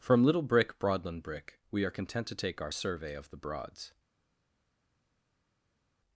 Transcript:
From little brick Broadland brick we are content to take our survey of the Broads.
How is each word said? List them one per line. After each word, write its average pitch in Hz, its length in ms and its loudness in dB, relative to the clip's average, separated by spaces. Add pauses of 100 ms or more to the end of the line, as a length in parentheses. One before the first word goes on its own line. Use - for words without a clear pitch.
From 120 220 6
little 165 180 6
brick 117 380 2
Broadland 87 440 0
brick - 380 -10 (100)
we 101 140 0
are 92 60 0
content 110 360 -4
to - 100 -8
take 92 240 -6
our 80 100 -4
survey 80 460 -6
of 73 160 -12
the - 80 -16
Broads. - 560 -10 (2250)